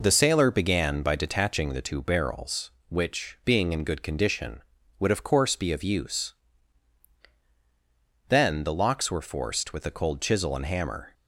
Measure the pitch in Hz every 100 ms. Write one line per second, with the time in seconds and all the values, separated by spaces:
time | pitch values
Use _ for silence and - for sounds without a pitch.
0 | 98 - 147 160 131 110 90 90 76 71
1 | 73 76 76 - 101 - 73 65 - 71
2 | 67 87 67 52 - - - _ _ 85
3 | - - - - - 120 87 82 78 78
4 | - 78 104 - 58 55 _ _ _ _
5 | 98 104 - 143 135 - 90 76 92 98
6 | - - - _ _ _ _ _ _ _
7 | _ _ - _ _ _ _ _ _ _
8 | _ _ _ 131 123 76 76 80 107 135
9 | - 87 - 73 58 - - 80 76 -
10 | 80 71 - 107 87 67 71 90 76 52
11 | - _